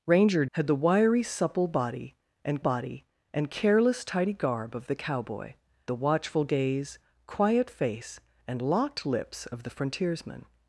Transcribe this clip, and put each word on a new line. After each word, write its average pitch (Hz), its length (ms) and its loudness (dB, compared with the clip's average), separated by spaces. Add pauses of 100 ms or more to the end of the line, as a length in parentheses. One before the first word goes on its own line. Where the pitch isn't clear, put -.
Ranger 180 480 6
Had 156 120 0
the 147 80 4
wiry, 214 480 4
supple 180 460 -2
body 123 480 -4 (280)
and 143 160 -2
body 131 460 -2 (280)
and 147 160 -2
careless, 226 540 2
tidy 185 300 -2
garb 120 420 -4
of 120 120 -8
the 143 100 -2
cowboy, 113 580 -6 (320)
the 127 80 -2
watchful 151 480 0
gaze, 135 560 -2 (260)
quiet 233 440 2
face 117 500 -6 (300)
and 123 120 -4
locked 196 440 -2
lips - 400 -4
of 120 180 -12
the 131 60 -8
frontiersman. - 760 -4 (240)